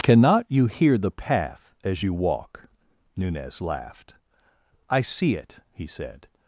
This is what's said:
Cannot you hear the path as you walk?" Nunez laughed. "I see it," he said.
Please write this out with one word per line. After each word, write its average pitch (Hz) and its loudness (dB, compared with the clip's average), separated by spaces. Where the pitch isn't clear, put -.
Cannot 139 6
you 135 2
hear 139 2
the 98 -2
path - -6
as 95 -2
you 95 0
walk?" 87 -6
Nunez 80 -6
laughed. 73 -10
"I 131 2
see 127 -2
it," - -14
he 82 -12
said. 69 -14